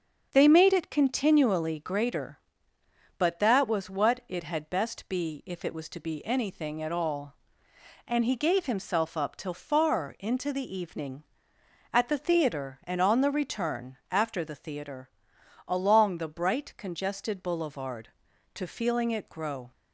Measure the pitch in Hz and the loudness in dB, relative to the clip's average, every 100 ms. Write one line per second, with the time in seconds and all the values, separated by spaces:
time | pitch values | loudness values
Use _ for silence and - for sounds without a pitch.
0 | _ _ _ 269 294 320 381 381 - - | _ _ _ 6 8 8 8 4 0 2
1 | 269 - 294 302 247 185 165 156 - 196 | 2 2 4 6 6 2 0 -4 -4 -2
2 | 247 180 123 143 _ _ _ _ _ _ | -2 -4 -8 -14 _ _ _ _ _ _
3 | _ _ 175 - 208 254 233 214 190 190 | _ _ 0 2 4 4 4 -2 -2 2
4 | 214 247 _ 180 151 165 151 180 226 - | 2 2 _ -8 -4 -6 -2 -2 -2 -6
5 | - 185 165 151 - 175 180 160 156 165 | -6 -4 -4 -6 -10 -6 -6 -6 -10 -8
6 | 160 160 - 254 208 - 151 156 156 170 | -6 -6 -4 -2 -2 -6 -8 -6 -4 -2
7 | 165 143 143 _ _ _ _ _ - - | -2 -4 -10 _ _ _ _ _ -20 -20
8 | - 240 233 254 311 381 - 196 - 170 | -4 0 0 0 2 0 0 -4 -2 -2
9 | 160 165 143 - 196 175 - 302 320 214 | 0 -2 -4 -4 -10 -10 -2 0 2 -2
10 | 143 - 208 254 285 277 254 185 170 - | -4 -8 -4 -4 -4 -6 -6 -8 -8 -8
11 | 139 135 - _ _ _ _ _ _ 240 | -8 -10 -16 _ _ _ _ _ _ -2
12 | 240 285 - 339 285 151 139 135 - 180 | 0 -4 2 2 2 0 -8 -12 -6 0
13 | 185 240 277 285 294 - 170 123 123 131 | 2 4 2 0 -4 -4 -4 -4 -8 -18
14 | _ 185 226 185 151 147 - 147 147 131 | _ -2 -2 -4 -6 -8 -10 -10 -10 -12
15 | 127 _ _ _ _ - - 185 190 220 | -14 _ _ _ _ -20 -4 0 4 6
16 | 208 170 160 160 175 254 294 - 196 170 | 4 0 -8 -2 -2 -2 -6 -10 -8 -4
17 | 190 196 - 196 180 170 156 143 131 117 | -4 -4 -6 -6 -4 -4 -4 -6 -8 -8
18 | 113 _ _ _ _ - 180 - 233 240 | -12 _ _ _ _ -10 -10 -4 -2 0
19 | 233 220 - 165 156 139 123 _ _ | -2 -4 -8 -8 -6 -6 -10 _ _